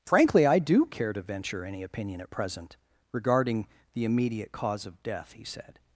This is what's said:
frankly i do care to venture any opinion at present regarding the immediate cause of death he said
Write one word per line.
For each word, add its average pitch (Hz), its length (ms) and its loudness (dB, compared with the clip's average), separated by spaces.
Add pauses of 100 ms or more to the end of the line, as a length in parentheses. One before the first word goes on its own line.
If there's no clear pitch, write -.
frankly 220 400 6
i 151 140 6
do 175 260 4
care 107 280 -6
to 98 80 -6
venture 95 440 -8
any 95 180 -10
opinion 95 380 -8
at 92 80 -14
present 90 480 -8 (360)
regarding 123 540 0 (260)
the 117 120 -2
immediate 113 460 0
cause 104 340 -6
of 90 180 -18
death 95 300 -8
he 110 100 -20
said - 360 -16 (160)